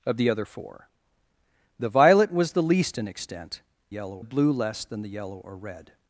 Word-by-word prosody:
Of 120 - -3
the 120 -1 +1
other 110 -2 -2
four, - - -18 0.9
the 120 -1 -5
violet 190 - +6
was 175 -2 -1
the 175 0 0
least 170 -2 0
in 110 -3 -6
extent, 95 - -12 0.3
yellow 100 -2 -12
the - - -19
blue 145 +6 0
less 110 -6 -5
than 105 -2 -11
the 105 - -12
yellow 100 -2 -12
or 95 -1 -17
red. 95 -1 -16
115 Hz, 195 wpm, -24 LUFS, 100-145 Hz, 0.9 s, violet